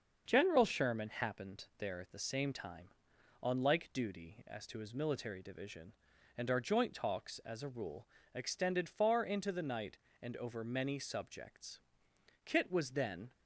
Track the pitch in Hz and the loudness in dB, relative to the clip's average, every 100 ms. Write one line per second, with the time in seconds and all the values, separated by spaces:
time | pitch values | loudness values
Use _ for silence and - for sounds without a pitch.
0 | _ _ - 233 370 311 220 - 131 113 | _ _ 4 6 8 8 6 4 2 2
1 | 110 - 113 - 98 98 - _ 101 90 | -2 0 -2 -2 -10 -10 -16 _ -4 -4
2 | 90 - - 135 139 135 95 85 87 _ | -8 -6 -4 0 0 -2 -8 -10 -16 _
3 | _ _ _ _ 123 127 135 170 - 131 | _ _ _ _ -2 2 4 2 0 -2
4 | 113 87 82 107 - 107 - 113 107 123 | -2 -4 -12 -16 -14 -12 -10 -10 -8 -2
5 | 156 135 113 95 95 87 101 85 87 - | -2 -2 -4 -8 -10 -10 -10 -10 -14 -18
6 | _ _ - - 120 127 120 214 247 - | _ _ -14 -4 2 2 4 4 2 0
7 | 113 95 - - - 113 143 120 92 73 | 0 0 -4 -10 -8 -6 -6 -4 -4 -6
8 | - - _ - - - 185 180 170 - | -12 -20 _ -6 -6 0 2 2 -2 2
9 | 214 233 208 202 202 180 151 117 104 - | 4 4 2 0 0 -2 0 0 -2 -8
10 | _ _ 120 117 120 113 113 131 135 139 | _ _ -8 -4 -4 -4 -2 0 0 -2
11 | - 107 95 - 55 _ - - _ _ | -4 -6 -6 -10 -12 _ -16 -16 _ _
12 | _ _ _ _ - - - 180 135 135 | _ _ _ _ 0 2 4 0 2 0
13 | 117 87 120 _ | 0 -2 -10 _